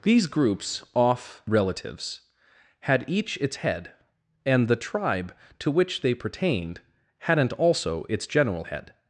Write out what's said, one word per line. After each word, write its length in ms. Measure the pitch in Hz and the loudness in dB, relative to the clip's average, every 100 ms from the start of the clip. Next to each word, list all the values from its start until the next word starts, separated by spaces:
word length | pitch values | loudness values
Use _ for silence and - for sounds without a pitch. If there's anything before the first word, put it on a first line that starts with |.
These 240 | 202 233 170 | 6 4 4
groups 560 | 151 127 95 - - - | 2 2 0 -6 -10 -4
off 480 | 123 123 123 - - | 2 2 2 -4 -14
relatives 760 | - 107 95 87 - 67 - - _ _ _ _ _ _ | 0 2 2 -4 -10 -10 -12 -12 _ _ _ _ _ _
had 260 | - 131 - | 0 0 2
each 300 | 202 214 - | -2 -2 -4
its 200 | 139 | -4
head, 380 | - 143 87 87 _ _ _ _ _ | -2 -4 -4 -8 _ _ _ _ _
and 240 | 135 131 117 | 2 2 4
the 80 | 117 | 2
tribe 580 | - 208 180 95 90 - - _ | 0 -4 -2 -2 -6 -14 -20 _
to 120 | 156 | 0
which 300 | 151 180 - | 2 0 0
they 140 | 131 | -2
pertained 680 | 123 - - 185 107 85 87 _ _ _ _ | -2 -6 -2 -2 -2 -4 -10 _ _ _ _
hadn't 340 | - 160 127 | 0 2 2
also 520 | - 165 160 85 82 - | 2 2 2 -2 -4 -4
its 160 | 107 | -6
general 400 | - 147 127 85 | 0 0 2 -2
head. 300 | 85 71 - _ | -6 -10 -12 _